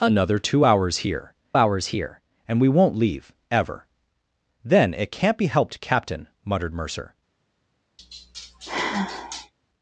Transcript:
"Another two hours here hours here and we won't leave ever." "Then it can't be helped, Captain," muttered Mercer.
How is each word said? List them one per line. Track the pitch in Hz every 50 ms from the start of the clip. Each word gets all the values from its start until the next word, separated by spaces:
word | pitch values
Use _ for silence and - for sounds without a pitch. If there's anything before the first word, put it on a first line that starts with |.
| 226
"Another | 233 107 101 95 87 104 104
two | - - - 143 147
hours | 127 107 98 92 90 85 - -
here | 104 82 67 - - _ _ _ _ -
hours | 135 117 107 101 95 - - -
here | 104 80 73 - _ _ _ _ _ _
and | - 113 117
we | 131 135
won't | 135 170 190 170 -
leave | 107 117 104 73 - - - _ _ _ _
ever." | 120 113 90 76 - - _ _ _ _ _ _ _ _ _ _ _ _ _ _ _ _ _
"Then | 113 165 202 131 92 76
it | 76 104 -
can't | - - - 208 220
be | - 214
helped, | 143 - 156 123 - - -
Captain," | - - 127 120 - - - 73 78 _ _ _ _
muttered | 104 98 92 85 82
Mercer. | 80 85 80 73 - - - - _ _ _ _ _ _ _ _ _ _ _ _ _ _ _ _ _ - - _ - - - _ _ - - - _ _ - - - - - - - 202 190 - - - - - - - - _ _ _ _ _ _ _